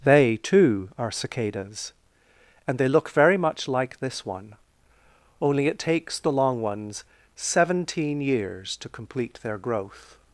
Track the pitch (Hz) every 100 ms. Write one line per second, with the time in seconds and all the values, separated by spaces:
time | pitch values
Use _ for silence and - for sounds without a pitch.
0 | 139 147 123 113 - 190 165 101 95 -
1 | 117 - - - 107 104 98 107 - _
2 | _ _ _ _ _ _ - 127 131 151
3 | - 151 156 190 160 - - 131 131 -
4 | 131 - 110 92 107 104 _ _ _ _
5 | _ _ _ _ 143 139 143 - - 165
6 | - - 160 135 135 123 107 104 104 101
7 | - _ _ - - 185 170 180 175 -
8 | 151 147 139 127 95 92 95 - - -
9 | 110 131 117 - 117 107 117 113 98 -
10 | - - _